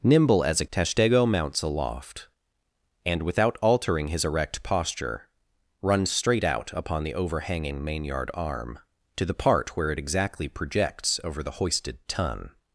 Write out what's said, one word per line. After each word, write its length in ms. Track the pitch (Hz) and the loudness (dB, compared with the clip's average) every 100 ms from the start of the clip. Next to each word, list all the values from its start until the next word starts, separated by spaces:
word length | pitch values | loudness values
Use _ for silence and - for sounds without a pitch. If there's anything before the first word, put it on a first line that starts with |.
Nimble 400 | 117 156 147 98 | 8 6 6 4
as 160 | 71 80 | 4 0
a 60 | 76 | 0
Tashtego 560 | - 85 - 113 123 120 | -2 0 2 4 4 4
mounts 340 | 95 73 - | 2 0 -2
aloft; 680 | 78 73 64 60 - - - _ _ _ _ _ _ _ | -2 -2 -2 -4 -12 -18 -20 _ _ _ _ _ _ _
and 180 | 87 85 | -4 -2
without 360 | 78 98 110 - | 0 2 2 4
altering 480 | 110 123 - 80 73 | 2 4 2 0 0
his 160 | 82 | -2
erect 380 | 80 78 76 - | 0 0 -2 -6
posture, 640 | - 95 82 - 62 53 _ _ _ _ _ _ | -2 -2 -2 -6 -8 -8 _ _ _ _ _ _
runs 280 | 98 98 92 | 2 2 2
straight 340 | - - 120 | 0 2 2
out 280 | 87 58 - | 2 -2 -4
upon 320 | 90 - 80 | -8 -4 -4
the 100 | 78 | -2
overhanging 680 | 67 90 80 - 85 73 69 | -2 -2 -2 -2 -4 -2 -4
mainyard 480 | 73 78 73 67 64 | -4 -4 -4 -4 -6
arm, 460 | - 80 64 58 58 _ _ _ - | -6 -4 -4 -8 -12 _ _ _ -4
to 80 | |
the 100 | 90 | -2
part 420 | - 143 98 - - | 2 4 4 2 -2
where 140 | 78 | -2
it 80 | 71 | -2
exactly 500 | 71 90 98 - 73 | -2 0 -2 -4 -8
projects 720 | - 73 101 87 - - - | -4 -2 0 0 -2 -4 -4
over 200 | 87 73 | -4 -6
the 100 | 73 | -8
hoisted 460 | - 92 - - 58 - | -4 -2 -2 -4 -10 -8
Tun. 420 | - 80 50 50 _ _ | -2 -2 -4 -12 _ _